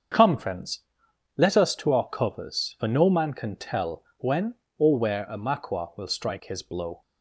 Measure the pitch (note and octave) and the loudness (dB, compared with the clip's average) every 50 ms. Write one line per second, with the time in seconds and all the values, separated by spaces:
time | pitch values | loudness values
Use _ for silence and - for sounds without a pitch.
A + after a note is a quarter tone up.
0 | _ _ - - A3+ G3+ D3+ A#2 - G2 F#2 F2+ F#2+ - - - _ _ _ _ | _ _ 6 6 6 6 6 0 -2 -6 -6 -6 -10 -12 -12 -14 _ _ _ _
1 | _ _ _ _ _ _ _ - D3+ G3 - G#3+ F#3 - - - - D3+ C3+ A#2+ | _ _ _ _ _ _ _ 2 2 6 6 4 4 4 0 -2 0 2 2 2
2 | - - - - B2+ G2+ - - - - - - - - - _ - A2 A#2 C#3+ | 0 -2 -2 -2 -2 -2 -2 -6 -12 -8 -8 -8 -8 -8 -6 _ -4 0 2 4
3 | E3+ G3 F#3 E3 D#3+ C3 A#2 - - A2+ G2 _ - - - G#2 F2+ E2 E2 - | 4 4 4 2 0 -2 -6 -8 -8 -8 -8 _ -10 -6 -4 -4 -4 -4 -6 -10
4 | _ _ _ _ - B2 C#3 E3 G3+ A#3 B3 _ _ _ _ _ D3+ D#3 D3 A#2+ | _ _ _ _ -2 -2 0 0 -2 -4 -8 _ _ _ _ _ 4 4 4 4
5 | A2+ G#2+ G2+ G2+ G2+ - A2 G#2 G#2 B2+ C#3+ C#3 - - - F2 E2+ E2 - - | 2 0 0 -2 -4 -8 -10 -6 -4 -4 -4 -4 -4 -6 -6 -6 -6 -8 -10 -12
6 | G2 F2+ - - - A2+ G2+ F#2+ - - G2 F#2 - _ - F2 E2+ E2+ F2 - | -8 -8 -8 -6 -4 -6 -6 -6 -8 -10 -10 -10 -10 _ -8 -6 -6 -8 -10 -12
7 | _ _ _ _ | _ _ _ _